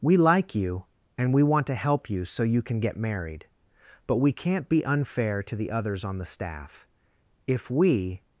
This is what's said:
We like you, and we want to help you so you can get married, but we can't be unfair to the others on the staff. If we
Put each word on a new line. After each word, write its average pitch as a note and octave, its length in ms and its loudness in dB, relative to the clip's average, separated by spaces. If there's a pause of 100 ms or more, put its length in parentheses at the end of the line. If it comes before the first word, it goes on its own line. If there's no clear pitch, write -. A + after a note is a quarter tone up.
We E3+ 140 6
like E3+ 380 4
you, F#2 320 -2 (280)
and B2+ 160 0
we C#3 120 6
want D3 240 2
to C#3 80 -2
help C#3+ 340 -2
you F#2 160 -2
so - 160 -4
you A#2 220 2
can A2+ 160 -2
get G#2+ 180 -2
married, F2+ 480 -6 (640)
but A#2+ 80 0
we C3+ 180 2
can't F3 340 -4
be E3 160 2
unfair A#2+ 600 -2
to - 120 -8
the G#2+ 140 -4
others G#2 340 -4
on F#2+ 140 -6
the F#2 80 -6
staff. D#2 640 -10 (580)
If B2+ 240 -2
we B2 540 2 (160)